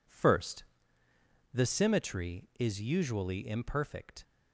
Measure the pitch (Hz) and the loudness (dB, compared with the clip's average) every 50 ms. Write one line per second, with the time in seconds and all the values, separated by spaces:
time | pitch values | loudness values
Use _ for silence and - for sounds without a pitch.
0 | _ _ - - - 147 98 - - - - - - _ _ _ _ _ _ _ | _ _ -10 4 6 6 6 6 2 -8 -12 -12 -16 _ _ _ _ _ _ _
1 | _ _ _ _ _ _ _ _ _ _ - 120 127 - - - 196 220 214 185 | _ _ _ _ _ _ _ _ _ _ 0 0 0 0 2 2 4 4 4 2
2 | - - - 95 87 87 87 - - _ _ - 123 113 98 98 104 117 156 196 | 0 0 -4 -4 -4 -4 -6 -8 -12 _ _ -2 -2 -2 -2 -2 -2 0 0 0
3 | 175 127 117 101 92 92 92 98 - 117 107 117 120 - - 143 143 - - 87 | 0 0 0 -2 0 -2 -2 -4 -4 -4 -4 -4 -4 -2 -2 -2 -2 -2 -8 -12
4 | - - _ - - _ _ _ _ _ | -12 -14 _ -20 -20 _ _ _ _ _